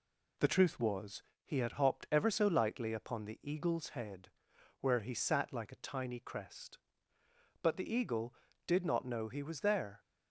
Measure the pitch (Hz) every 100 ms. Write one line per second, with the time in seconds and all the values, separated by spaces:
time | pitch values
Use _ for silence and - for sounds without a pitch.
0 | _ _ _ _ 147 - 185 - 113 98
1 | 101 - _ _ _ 139 120 - 139 -
2 | - 151 208 - 208 156 110 - 113 110
3 | - 113 107 110 147 151 170 165 - 139
4 | 107 92 - _ _ _ - _ 135 123
5 | 104 120 - 143 147 123 107 - - 135
6 | 127 123 - 113 95 - - - _ _
7 | _ _ _ _ _ _ 165 156 - 233
8 | 190 117 120 _ _ _ - 175 175 123
9 | 127 117 110 139 143 156 202 208 202 -
10 | _ _ _